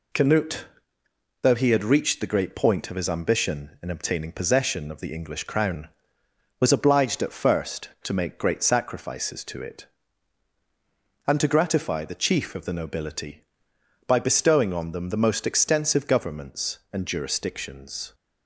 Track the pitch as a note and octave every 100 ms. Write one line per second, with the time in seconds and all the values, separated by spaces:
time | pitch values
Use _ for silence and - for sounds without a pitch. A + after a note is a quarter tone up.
0 | _ - C#3 D#3 D#3 - - _ _ _
1 | _ _ _ _ C3+ A#2 B2+ A2 G#2+ D3
2 | D3+ - G2+ G#2 F#2 - A#2 F#2 - F2+
3 | F2+ E2+ E2+ A2+ - D2+ D2 - F2 F2
4 | - F2 D#2+ - F2+ C3 C3 - D2+ D#2
5 | - D#2 D#2+ D#2 - G#2+ G#2 D#2+ D2 _
6 | _ _ _ _ _ _ B2+ C3+ C#3+ C#3+
7 | C3 - G#2 - C3+ F2 - - - _
8 | - F#2 F2 - F#2+ D#2 - A#2+ - -
9 | - B1+ - - - B1+ C2 - - _
10 | _ _ _ _ _ _ _ _ _ _
11 | _ _ - D3 C#3+ D3+ E3+ D3+ - D#2+
12 | D#2 - - F3+ - F2+ F2 F2 E2 E2
13 | D#2 - D2+ D2 _ _ _ _ _ _
14 | - B2 A#2+ - - D#3 G#2 F2 E2 F2
15 | F2+ G#2+ A2+ G#2 - A2 G#2 D#3 D#3 C#3+
16 | - B2+ E2+ D2+ C#2 - - - _ G2
17 | F2+ E2 C#2 - F#2+ - - C#2 C2+ -
18 | - _ _ _